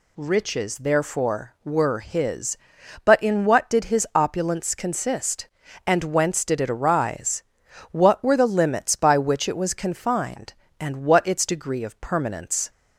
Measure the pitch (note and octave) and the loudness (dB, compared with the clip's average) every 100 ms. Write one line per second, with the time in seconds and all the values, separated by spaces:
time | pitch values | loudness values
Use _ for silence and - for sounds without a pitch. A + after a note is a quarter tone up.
0 | _ - D3+ G3 - C3 G#2+ - C3+ D3 | _ -12 -2 -2 -2 -6 -6 -6 0 0
1 | D3 D3 B2 G#2+ A#2 _ D3 D3+ D3+ A2 | 0 -2 -2 -2 -8 _ -4 0 0 -2
2 | - E3+ B2+ D2 - - _ _ - - | -4 -4 -2 -4 -8 -10 _ _ -20 -2
3 | - A3 G#3+ G#3+ G3+ A#3 - A#3 - A3+ | 4 6 4 2 4 2 4 -2 0 -2
4 | - D#3+ D3+ F3 E3+ E3+ - - F3+ E3+ | 0 0 0 0 -4 -4 -6 -6 -6 -4
5 | B3 A3+ - - - _ - - - F3+ | -4 -4 -6 -8 -12 _ -20 -10 -2 0
6 | D#3+ D#3+ E3 F#3 - D3+ B2+ A#2 C#3+ E3+ | 2 0 0 -2 -2 0 0 0 2 2
7 | A#2 - - - _ _ _ - - E3 | 0 -4 -8 -8 _ _ _ -20 -10 4
8 | F#3 - B3 C4+ B3 F#3 D#3 B2+ - - | 4 4 0 2 2 4 2 0 -4 2
9 | D3+ C#3+ C#3 C#3+ - - F#3 - F#3 E3+ | 4 4 2 -2 -2 -4 -4 -4 -6 -4
10 | A#3+ A#3+ B2 - - _ _ _ D#3 C3+ | -2 -2 -4 -10 -18 _ _ _ -8 -4
11 | C#3 E3 F#3 F3+ - E3+ C#3 C3 A2 - | 4 4 4 -4 -2 -4 -4 -6 -6 -10
12 | - E3+ B2 F#2 F2+ - - _ _ | -6 -4 -2 -6 -6 -6 -6 _ _